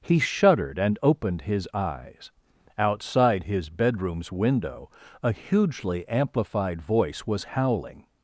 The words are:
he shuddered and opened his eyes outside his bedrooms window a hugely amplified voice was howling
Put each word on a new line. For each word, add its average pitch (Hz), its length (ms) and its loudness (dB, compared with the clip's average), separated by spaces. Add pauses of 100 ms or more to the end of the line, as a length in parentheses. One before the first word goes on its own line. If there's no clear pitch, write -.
he 170 180 2
shuddered 131 600 2
and 208 240 2
opened 101 400 2
his 101 300 -4
eyes 76 580 -6 (460)
outside 107 680 2
his 92 260 -2
bedrooms 90 640 -2
window 90 580 -2 (320)
a 117 100 2
hugely 127 760 -2
amplified 107 760 -2
voice 101 460 0
was 101 160 -2
howling 113 600 -4 (180)